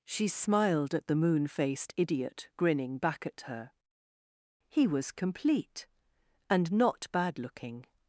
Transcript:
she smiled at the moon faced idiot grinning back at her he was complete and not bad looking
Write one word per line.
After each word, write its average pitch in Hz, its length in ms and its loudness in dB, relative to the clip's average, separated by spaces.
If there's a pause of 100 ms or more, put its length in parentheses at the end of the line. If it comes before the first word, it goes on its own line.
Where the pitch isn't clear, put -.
she - 240 -2
smiled 190 640 2
at - 140 -2
the 151 80 2
moon 156 320 2
faced 139 480 -4
idiot 147 600 -4
grinning 139 420 0
back 156 280 -2
at - 160 -10
her 117 300 -12 (960)
he 285 200 4
was 139 240 0
complete - 760 -2 (640)
and 185 220 2
not 220 400 2
bad 180 260 -2
looking 120 480 -12 (220)